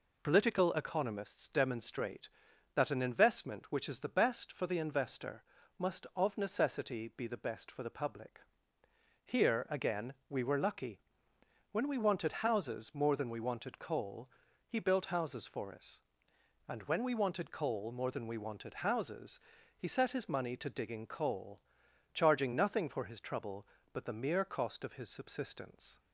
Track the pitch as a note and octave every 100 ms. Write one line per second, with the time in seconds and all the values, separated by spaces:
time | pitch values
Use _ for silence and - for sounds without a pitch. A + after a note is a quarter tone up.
0 | _ _ - E3+ F3+ F3+ F3 D#3+ - E3
1 | B2 G#2 G#2 - - D3 C3 A#2+ - -
2 | G#2+ - - _ - _ _ - C3 C3
3 | B2+ A#2+ A3+ - - G#2 - C#3 - C3
4 | - - A#3+ A#3 - - F3 F3 D#3 C#3+
5 | B2+ - A2 A2+ _ - _ _ F3+ -
6 | - - G3+ - G3+ - D3+ - - A#2+
7 | A2+ - A#2 A#2 B2 G#2+ - - A#2 -
8 | C#3+ - - - _ _ _ _ _ _
9 | _ _ - B3+ D#3+ A#2 - D3 B2 G#2
10 | A#2+ - _ C3+ A#2+ C#3+ F#3+ - B2+ G2
11 | _ _ _ _ _ _ _ G#3 C#4+ C4+
12 | G#3+ G3 D#3 - A3+ A3 D3 A2+ A2 C#3+
13 | D3 C#3+ B2 A#2 A#2 A#2 C3 - - D#3
14 | G2+ G#2+ B2 _ _ _ _ A3 F#3 F#3+
15 | - F3 D#3 A#2+ - A#2+ G2 - - -
16 | _ _ _ _ _ _ - A#2+ - E3+
17 | B3 A#3 G3 F3 D#3+ - C#3+ G#2+ A2 B2
18 | B2+ B2+ A2+ A2+ G#2 G#2 A2 - F#3 A#3+
19 | - A2+ A2 - - - - _ A#2 -
20 | B3+ B3+ - C#3 B2 B2 D3 B2 A2 A2+
21 | A2 - D3 G2 G2+ G2+ _ _ _ _
22 | _ - D#3+ C#3+ C3+ B2 G3+ A3+ D#3 -
23 | A2 A2 - B2 G#2 G2 - _ _ B2+
24 | A#2+ A2 C3+ F3+ F#3 - A#2 - B2+ -
25 | A#2 - - - C3+ - F#2+ - - -
26 | _